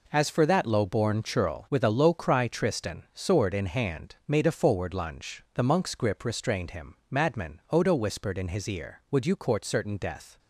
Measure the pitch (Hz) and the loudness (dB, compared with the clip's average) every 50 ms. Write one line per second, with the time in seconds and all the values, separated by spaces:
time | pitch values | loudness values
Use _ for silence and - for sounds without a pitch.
0 | _ _ - 147 151 - - - 156 147 185 190 - 113 110 104 104 95 - 110 | _ _ 0 0 0 2 2 2 4 4 4 2 2 2 2 2 2 2 2 2
1 | 107 107 104 107 107 - - 131 101 82 71 - - _ 143 127 127 110 107 127 | 2 2 2 0 -2 -2 0 0 0 0 -2 -6 -4 _ 0 2 2 2 4 6
2 | 147 165 170 - - - 147 127 123 113 - - - 110 - - - 90 80 - | 4 4 4 2 0 2 2 2 2 -2 -2 -2 -2 -2 -2 -4 -8 -8 -10 -10
3 | - _ _ - - - 190 151 110 92 92 101 98 92 - 131 120 92 82 76 | -14 _ _ -8 0 4 4 4 4 2 0 -2 -2 -2 -2 -2 -2 -2 -4 -8
4 | - - - _ _ - 147 151 147 165 - - - 156 110 90 90 90 90 92 | -14 -16 -20 _ _ 0 0 2 2 2 0 4 2 2 4 2 -2 -4 -4 -4
5 | 85 80 71 65 - - - - - _ _ - 123 127 151 185 180 - - - | -4 -6 -8 -10 -14 -14 -14 -16 -20 _ _ 0 2 2 2 2 0 -4 -6 -2
6 | 131 107 92 _ - 120 107 - - 127 110 92 87 80 - 85 71 65 - _ | -2 -2 -2 _ -6 -6 -6 -4 -2 -2 -2 -2 -4 -8 -10 -12 -12 -14 -18 _
7 | _ _ 131 135 156 165 - 120 87 76 69 - _ _ - 165 180 190 175 135 | _ _ -2 0 0 0 -2 -4 -8 -8 -10 -16 _ _ 0 2 4 2 2 2
8 | 107 98 - - - 107 90 95 92 87 87 107 - - 101 82 69 - - - | 0 -2 -4 -4 -6 -4 -4 -4 -4 -4 -4 -4 -4 -4 -6 -6 -8 -10 -14 -18
9 | _ _ - 139 110 160 196 _ - - 113 98 - - - 120 95 104 104 95 | _ _ -2 0 2 0 -2 _ 0 0 0 0 -2 -2 -4 -2 -2 -2 -6 -4
10 | - 87 73 - - - - _ _ | -4 -6 -6 -8 -14 -20 -20 _ _